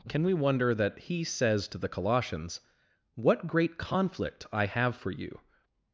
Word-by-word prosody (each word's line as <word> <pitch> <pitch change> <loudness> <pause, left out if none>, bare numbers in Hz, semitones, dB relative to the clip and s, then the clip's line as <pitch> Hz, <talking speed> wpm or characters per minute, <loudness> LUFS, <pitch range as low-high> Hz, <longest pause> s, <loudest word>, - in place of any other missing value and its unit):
Can 145 +1 0
we 190 +2 +3
wonder 135 -7 +3
that 105 -3 0
he 175 -1 -4
says 110 -9 +1
to - - -9
the - - -4
Colossians," 95 -5 -1 0.5
What - - +3
great 165 0 +1
conflict 185 -1 -2
I 105 -1 +2
have 120 +4 +1
for 125 -6 -7
you" - - -9
125 Hz, 160 wpm, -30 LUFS, 105-165 Hz, 0.5 s, we